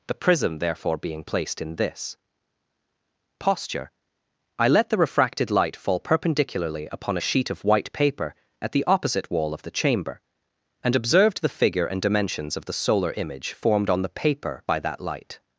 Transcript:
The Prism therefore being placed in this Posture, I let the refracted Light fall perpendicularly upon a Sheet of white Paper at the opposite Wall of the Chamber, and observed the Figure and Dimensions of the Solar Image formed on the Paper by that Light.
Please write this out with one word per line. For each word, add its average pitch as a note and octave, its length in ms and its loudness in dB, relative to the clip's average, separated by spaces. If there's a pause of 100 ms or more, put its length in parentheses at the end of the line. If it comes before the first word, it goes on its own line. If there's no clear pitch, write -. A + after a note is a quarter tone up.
The - 60 -4
Prism A#2 460 2
therefore E2 380 -2
being D#2+ 260 -6
placed - 380 -4
in E2 140 -6
this - 420 -6 (1200)
Posture, - 520 -4 (680)
I A#2 80 4
let F3+ 220 4
the A3 80 0
refracted C3+ 520 2
Light F#2+ 260 2
fall F#2 240 -2
perpendicularly F#2 920 -2
upon - 260 -4
a F2 100 -4
Sheet - 240 0
of G2 140 -4
white G#2 280 4
Paper C3+ 420 0 (280)
at - 100 -4
the C#3 140 2
opposite E3 440 0
Wall D#2 240 0
of - 80 -8
the E2+ 100 -10
Chamber, G2 480 -2 (640)
and B2 120 2
observed D#3+ 460 4
the D3+ 80 0
Figure F2+ 360 2
and F#2+ 160 -4
Dimensions G2+ 560 0
of E2 80 -10
the E2+ 80 -8
Solar G2 400 0
Image D2 400 -8
formed G#2 360 2
on F#2 120 2
the F#2+ 80 -2
Paper C3+ 560 -4
by D#2+ 140 0
that D#2 200 -6
Light. - 400 -10 (200)